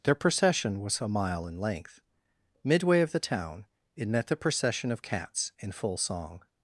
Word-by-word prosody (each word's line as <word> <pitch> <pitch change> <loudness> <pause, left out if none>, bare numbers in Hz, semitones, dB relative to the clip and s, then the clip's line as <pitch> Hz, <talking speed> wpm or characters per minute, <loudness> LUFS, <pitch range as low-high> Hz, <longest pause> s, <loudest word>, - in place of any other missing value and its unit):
Their 145 - +5
procession 165 - +3
was 100 0 0
a 110 - -3
mile 95 -5 -1
in 85 +1 -11
length. 105 -5 -5 0.6
Midway 175 +4 +5
of 160 -2 +2
the 165 - 0
town 90 - -4 0.3
it 115 - -5
met 115 +1 0
the 160 - +1
procession 130 -6 0
of 115 - -5
cats - - -3
in - - -9
full - - -4
song. 85 +1 -3
115 Hz, 180 wpm, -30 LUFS, 95-160 Hz, 0.6 s, Their